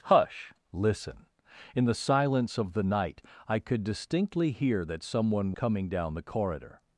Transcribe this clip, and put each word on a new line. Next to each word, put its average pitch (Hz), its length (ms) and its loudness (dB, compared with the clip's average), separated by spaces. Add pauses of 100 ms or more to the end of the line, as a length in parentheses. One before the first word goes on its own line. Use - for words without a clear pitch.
"Hush! - 480 4 (180)
Listen!" - 540 -2 (500)
In 127 100 4
the 117 80 4
silence 135 640 2
of 95 160 -4
the 104 100 0
night 95 380 0 (260)
I 110 120 0
could 110 240 -2
distinctly 165 680 -2
hear 113 340 0
that 90 180 -6
someone 107 480 0
coming 101 360 -2
down 85 260 -2
the 80 80 -6
corridor. 82 580 -6 (180)